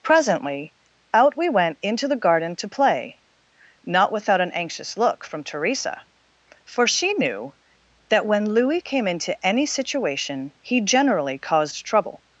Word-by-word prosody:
Presently, 155 - +2 0.4
out 290 0 +6
we 340 +2 0
went 170 - +2
into 230 +7 -1
the 290 - 0
garden 170 -6 +1
to 215 - -7
play, 275 +6 0 0.7
not - - +3
without 210 -3 +1
an 180 -1 -1
anxious 170 +2 -6
look 240 +2 +1
from 155 -2 -10
Teresa, 155 - -3 0.6
for 245 -1 0
she 365 - +3
knew - - -3 0.6
that 215 0 +4
when 210 0 +1
Louis 255 +10 +2
came 270 - -2
into 170 -3 -3
any 235 +10 +3
situation, 145 - -3
he 250 0 0
generally 205 - +2
caused 155 0 -1
trouble. 215 -2 -1
210 Hz, 145 wpm, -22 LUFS, 165-270 Hz, 0.7 s, out